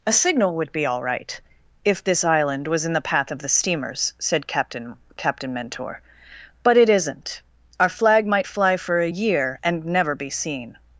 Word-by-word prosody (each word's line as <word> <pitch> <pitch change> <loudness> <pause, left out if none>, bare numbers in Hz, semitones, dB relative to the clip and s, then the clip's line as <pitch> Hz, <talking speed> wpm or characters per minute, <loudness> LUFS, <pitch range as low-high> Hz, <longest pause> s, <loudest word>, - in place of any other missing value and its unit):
"A 220 - 0
signal 225 - +4
would 160 -2 -4
be 155 -2 -1
all 125 0 -3
right, 125 0 -5 0.5
if 205 -3 +1
this 180 -3 +2
island 150 -3 +1
was 165 0 -1
in 165 - -3
the 155 - -1
path 135 - 0
of 150 - -7
the 140 +1 -10
steamers," 165 -4 +1
said - - -1
Captain 120 0 -5 0.2
Captain 130 -1 -4
Mentor. 120 -1 -9 0.6
"But 240 0 +6
it 235 -1 +8
isn't. 190 -10 0 0.4
Our 185 - +6
flag 220 +2 +4
might 205 -2 +1
fly 190 -2 +1
for 175 -1 -1
a 170 - 0
year, 170 - -1
and 170 -1 -1
never 175 -3 +1
be 140 0 -9
seen." 140 -5 -6
165 Hz, 185 wpm, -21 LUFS, 140-195 Hz, 0.6 s, it